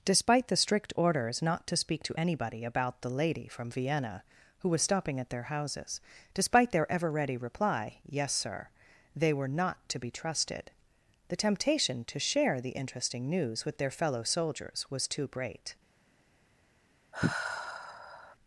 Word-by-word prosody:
Despite 235 +6 +6
the 185 - +1
strict 210 +5 +4
orders 150 -7 +2
not 165 +1 0
to 175 - 0
speak 160 0 +1
to - - -3
anybody 125 -9 -1
about 125 +1 -2
the 125 - -5
"lady 150 +4 -1
from 120 -1 -9
Vienna" 130 -1 -2 0.4
who 185 - -1
was 165 -4 +2
stopping 165 -8 +2
at 125 - -7
their 120 -1 -5
houses, 150 -1 -4 0.3
despite 245 +5 +6
their 160 -4 +2
ever 175 -2 +1
ready 145 -4 -1
reply," 165 - -2
Yes, 145 -4 -1
sir," - - -1 0.5
they 160 -2 +4
were 140 -2 -2
not 175 +6 -2
to 150 - -2
be 120 -1 -8
trusted; 160 -2 -2 0.6
the 175 - -4
temptation 210 - +2
to 145 - -7
share 250 - +3
the 125 0 -7
interesting 125 -1 -3
news 145 -11 -1
with 150 -1 -5
their 135 -2 0
fellow 130 -5 -1
soldiers 160 +6 -1
was 135 -2 -1
too 145 -2 -2
great. 130 +1 -7
150 Hz, 155 wpm, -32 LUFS, 125-175 Hz, 0.6 s, Despite